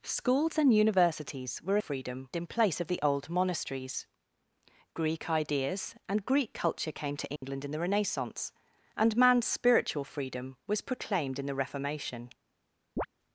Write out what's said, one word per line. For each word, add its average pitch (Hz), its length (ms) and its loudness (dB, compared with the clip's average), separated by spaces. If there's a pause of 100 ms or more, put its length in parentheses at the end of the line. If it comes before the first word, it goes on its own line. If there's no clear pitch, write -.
Schools 285 540 0
and 285 160 6
universities 175 880 2
were 190 160 0
freedom 131 600 -4
in 170 100 -2
place 208 360 0
of 156 60 -2
the 175 140 -2
old 143 280 0
monasteries; 165 760 -2 (840)
Greek 160 380 -2
ideas 156 640 0 (120)
and 202 200 -2
Greek 269 260 2
culture - 400 -2
came 143 240 -4
to - 120 -6
England 139 360 -6
in 143 60 -4
the 151 100 -2
Renaissance, 185 720 -2 (420)
and 220 220 2
man's 247 300 6
spiritual - 580 2
freedom 131 640 -6
was 208 160 -2
proclaimed 147 560 -2
in 139 80 -4
the 139 80 -2
Reformation. 139 760 -4 (1080)